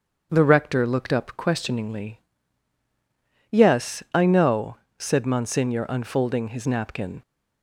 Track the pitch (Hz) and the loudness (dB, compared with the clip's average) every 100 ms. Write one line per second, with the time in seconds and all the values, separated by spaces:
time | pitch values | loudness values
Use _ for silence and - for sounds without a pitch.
0 | _ _ _ 156 147 151 - 131 120 127 | _ _ _ 2 6 4 4 -2 -2 -4
1 | - 127 - - 180 165 - 120 110 107 | -2 -4 -4 -6 -4 -4 -4 -6 -6 -10
2 | 104 110 _ _ _ _ _ _ _ _ | -12 -16 _ _ _ _ _ _ _ _
3 | _ _ _ _ _ 208 208 123 - - | _ _ _ _ _ 6 6 6 -2 -14
4 | - 165 180 185 151 110 110 120 _ _ | -4 0 4 4 4 0 -4 -14 _ _
5 | - 143 127 127 117 - 127 117 - 127 | -2 -2 0 -4 -2 -2 -2 -4 -4 -6
6 | 113 139 123 123 113 120 131 123 107 - | -4 -4 -2 -4 -6 -6 -4 -4 -6 -8
7 | 92 92 _ _ _ _ | -10 -12 _ _ _ _